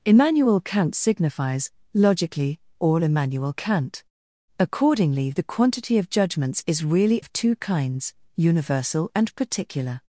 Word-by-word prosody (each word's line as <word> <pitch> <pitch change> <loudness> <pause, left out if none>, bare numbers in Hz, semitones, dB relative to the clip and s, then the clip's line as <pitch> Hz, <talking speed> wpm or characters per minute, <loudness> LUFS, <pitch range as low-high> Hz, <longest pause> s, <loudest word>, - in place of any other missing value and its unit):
"Immanuel 245 0 +6
Kant" 190 -3 -1
signifies 140 -10 -1 0.2
logically, 170 -8 +1 0.2
"all 165 -1 +2
Immanuel 140 -3 -1
Kant." 170 -6 -3 0.5
Accordingly 185 - +1
the 155 +5 -4
quantity 240 -1 +1
of 185 -3 -4
judgments 175 -11 0
is 165 -1 -1
really 200 +8 +3
of - - -20
two 235 0 +1
kinds, 135 -11 -3 0.2
universal 160 -2 0
and 220 +1 0
particular. 140 - -5
170 Hz, 120 wpm, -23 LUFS, 140-210 Hz, 0.5 s, Immanuel